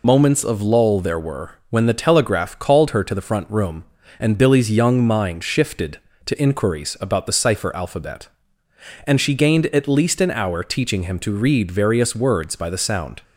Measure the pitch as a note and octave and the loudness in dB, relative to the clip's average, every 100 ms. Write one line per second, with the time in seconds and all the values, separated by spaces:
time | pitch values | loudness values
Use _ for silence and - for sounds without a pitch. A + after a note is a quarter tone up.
0 | B2 C3+ C#3+ C#3 - G#2+ G#2 A#2 A2 G2+ | 4 6 4 2 -2 -2 2 4 4 2
1 | F2+ E2 D#2+ C#2 E2+ - _ A2+ A#2 A2+ | -2 -4 -6 -10 -12 -16 _ 0 2 2
2 | - E3 A#2+ F#2 F2+ - - C#3+ D3+ A2 | 4 4 4 -2 -4 -6 2 4 4 0
3 | F#2 G2 - G#2+ - G#2+ F#2+ D#2+ - _ | -2 -6 -4 -4 -2 -2 -2 -6 -16 _
4 | _ - A2+ G2+ C3 C3 A2 G#2+ A#2+ B2+ | _ -4 -2 4 6 6 4 2 4 4
5 | A#2 G#2+ G2 E2+ - - D3 - D#2+ D2+ | 2 2 -2 -4 -4 -2 -2 -4 -8 -8
6 | _ _ - - C#3 C#3 G#2 D#2 D2 - | _ _ -10 0 0 2 -2 -2 -8 -10
7 | F#2+ G2 - - B2 G#2+ F#2 - F2+ - | -4 -4 -2 -2 0 0 -4 -6 -8 -10
8 | D2+ - - _ _ _ _ _ - - | -12 -14 -18 _ _ _ _ _ -20 -12
9 | - C#3 - C3+ D3+ D#3+ D#3 C#3+ C#3+ C#3 | 0 0 0 2 2 2 2 0 2 0
10 | E3+ - F#3 A2+ G2 F2 - - B2+ G2 | 0 0 -2 -2 -4 -4 -4 -4 -2 -4
11 | F2 F2+ - G2+ B2+ C#3 F#2 F#2 G#2 A#2 | -4 -6 -4 -2 0 0 0 0 0 2
12 | A#2 A2 C3 G2 D#2 - E2+ F2+ - G2+ | 0 -2 -2 -2 -4 -8 -8 -6 -4 -4
13 | C#2+ - _ | -6 -14 _